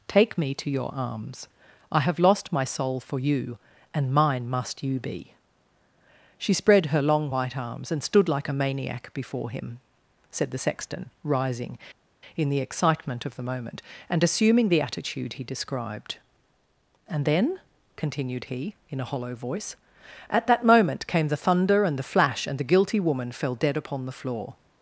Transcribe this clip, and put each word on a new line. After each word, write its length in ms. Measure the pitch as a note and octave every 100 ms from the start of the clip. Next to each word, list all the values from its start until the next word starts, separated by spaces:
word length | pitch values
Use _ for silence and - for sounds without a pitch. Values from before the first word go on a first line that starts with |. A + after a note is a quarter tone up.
| -
Take 300 | G3 A3+ -
me 160 | C#3
to 140 | C#3 D3+
your 240 | C3+ B2
arms: 540 | C#3 A#2+ A2+ A#2 B2+ - _ - _ _
I 100 | D#3
have 180 | C3+ D#3+
lost 320 | F3+ G3+ -
my 120 | D3+
soul 360 | C3 - C3 C3
for 200 | - C#3
you, 380 | C#3 C#3 B2+ A#2 _ _ _
and 200 | D#3 C3+
mine 360 | C#3+ D3+ C3 A#2+
must 320 | B2+ A#2+ -
you 180 | C3+ C3
be!" 360 | C3 F2 - _ _ _ _ _ _ _ _ _ _ _
"She 140 | -
spread 340 | F#3+ - G3+ D#3
her 160 | D3+
long, 280 | C#3+ D3+ D3+
white 280 | C3 B2+ C3+
arms, 340 | A#2+ B2 B2
and 100 | D#3
stood 280 | - G#3 E3+
like 180 | C#3 C#3
a 60 |
maniac 600 | C#3 C#3 C3+ C3 B2 -
before 380 | - B2 B2+ A#2+
him," 300 | G#2 B2 A#2+ _ _ _ _ _
said 200 | - C3+
the 60 | B2+
sexton, 540 | - - - - - _
rising, 560 | D3 C3+ C3 A#2+ B2 - - - _ _ - -
in 140 | C#3+
the 100 | C#3
excitement 640 | B2+ - E3+ D#3 - A#2+
of 120 | C#3+ -
the 60 |
moment, 400 | B2 B2+ A2+ - - - -
and 120 | E3+
assuming 460 | E3+ - A3 A#3 A3
the 140 | E3
attitude 520 | C#3+ - - C3+ B2+
he 100 | -
described; 720 | A#2+ C3 - C3 A2+ G#2+ - - _ _ _ _ _ _ _ _ -
"and 160 | D#3
then," 340 | C#3+ D#3 C4 F#4 _ _ _ -
continued 480 | D3+ C#3+ C3 B2 -
he, 300 | B2 E3+ - _
in 100 | C3+
a 80 | B2
hollow 260 | C3+ B2
voice, 440 | A#2+ B2 F3+ - - _ _ - - -
"at 160 | - -
that 200 | A#3+ A#3
moment 400 | A#3 F3 C3 -
came 220 | E3+ D3+
the 120 | D3
thunder 440 | - F3+ F#3+ G3+
and 140 | G3 C3+
the 60 |
flash, 420 | - F#3+ D3 A#2 -
and 120 | C#3
the 100 | B2
guilty 320 | F#3 G3 G#3+
woman 320 | E3 C3+ B2
fell 240 | - C3+ A#2+
dead 220 | D3+ D3
upon 260 | - C3+
the 80 | C3
floor!" 440 | - C3 A#2 G2 - _ _